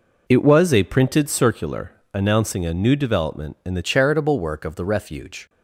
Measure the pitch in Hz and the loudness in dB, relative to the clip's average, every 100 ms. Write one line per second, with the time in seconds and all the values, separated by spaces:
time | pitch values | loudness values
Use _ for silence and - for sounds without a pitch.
0 | _ _ _ 127 - 147 180 117 92 - | _ _ _ 2 6 4 6 2 2 0
1 | 131 156 143 - 127 - 80 57 50 _ | 2 2 -2 0 0 0 -8 -8 -12 _
2 | _ 98 98 110 107 98 85 82 110 143 | _ -2 0 2 0 -4 -4 0 0 0
3 | 135 101 78 - 76 - 90 90 - - | 0 -2 -2 -6 -12 -12 -6 -6 -2 0
4 | 135 156 147 139 82 76 87 82 90 104 | 2 0 0 -2 -4 -6 -10 -8 -4 -4
5 | - 71 69 - - _ | -4 -14 -14 -18 -20 _